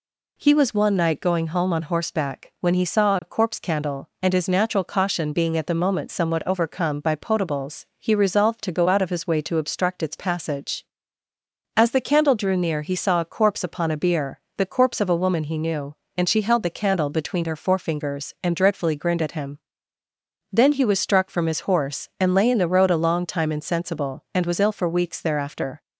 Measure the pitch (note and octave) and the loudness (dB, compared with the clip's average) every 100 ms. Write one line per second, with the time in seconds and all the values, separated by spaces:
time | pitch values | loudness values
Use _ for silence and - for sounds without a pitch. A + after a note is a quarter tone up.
0 | _ _ _ _ C#4+ D4 C#4 G#3 G#3 G3 | _ _ _ _ 4 4 2 2 0 2
1 | E3+ D#3 F3+ E3+ E3 F3 F#3 E3 D3+ E3+ | 0 0 0 0 -2 -2 0 -2 -2 -4
2 | D#3+ - C#3 - - _ F3 F3+ F3+ - | -2 -4 -4 -6 -18 _ 0 0 0 0
3 | G#3 G3 - - A3+ - - D3+ D3 C3+ | 2 0 -2 -2 -2 -2 -4 -2 -2 -6
4 | C3+ _ F#3+ F#3 F3+ F#3 A3 A#3+ - G3+ | -10 _ 0 0 0 0 2 0 -2 -2
5 | G3 - D3+ D3+ E3 D#3+ D#3 E3 F#3 F#3 | 0 0 -2 0 0 0 -2 0 0 -2
6 | - - E3 E3 - F#3 D#3+ - E3 D3 | -4 -4 0 0 -2 -2 -2 -2 -2 0
7 | D#3 D#3 - A3 F#3 C#3+ C#3 - - _ | -2 -4 -2 -2 0 -4 -6 -12 -20 _
8 | - G#3 G3 G3+ G#3+ A3 - E3 F3 G3+ | -2 2 4 4 2 0 -6 0 2 2
9 | F3 F3 - D#3 D3 E3 D3+ - F3+ - | 0 -2 0 -2 0 -2 -2 -2 -2 -2
10 | D3+ - F#3+ F3 - C#3+ - - _ _ | -6 -4 -6 -4 -4 -6 -6 -10 _ _
11 | _ _ _ _ _ _ _ - A#3 C4 | _ _ _ _ _ _ _ 0 2 2
12 | C4 D4 D4+ A#3+ G3 F#3 E3+ D3+ D3+ F#3 | 2 2 4 2 0 0 0 -2 -2 -2
13 | - F3 E3 - G#3+ - E3 - E3 D3+ | 0 0 -2 0 0 2 -8 -2 -2 0
14 | F3+ E3+ C#3 - _ - F#3+ - B3+ - | 0 0 -2 -8 _ -6 -4 2 2 2
15 | F#3 E3+ F#3 E3+ D3 D#3 D#3+ D#3 C#3+ - | 0 2 2 0 -2 -2 -2 -2 -6 -12
16 | _ - F3+ A3 G3+ A#3 F#3+ - G3+ F#3+ | _ -4 0 0 2 0 0 -2 0 0
17 | F3+ D#3+ - F3+ E3 D#3+ - F#3 - D3+ | 0 -2 -2 -4 -4 -4 -2 0 0 -4
18 | C#3+ C#3+ - _ F3+ E3+ F#3+ G3 E3 D3+ | -4 -6 -10 _ -4 2 2 2 -2 0
19 | E3+ E3+ D#3+ D#3+ C#3+ C#3+ _ _ _ _ | -2 0 -2 -4 -8 -10 _ _ _ _
20 | _ _ _ _ _ F#3+ C#4 C#4 A#3+ G3 | _ _ _ _ _ 4 4 4 2 2
21 | - F#3+ F#3+ - E3 D#3+ - F3+ C#3+ - | 2 2 2 -2 -2 -2 0 0 0 -6
22 | - _ F#3 F#3 A#3 A#3+ E3+ F#3 F#3+ E3 | -14 _ 2 4 2 2 2 4 4 2
23 | E3 F3 F3 F3+ D#3 D3+ - E3+ - D3+ | 2 0 -2 -2 -2 -2 -2 -4 -4 -4
24 | C#3 C3+ _ F#3 E3+ F3 G#3 - F3 F3 | -4 -6 _ -2 -2 0 0 0 -2 0
25 | F3 - E3 D3+ C#3+ - C3+ B2+ _ | -2 -4 -2 -2 -4 -6 -8 -8 _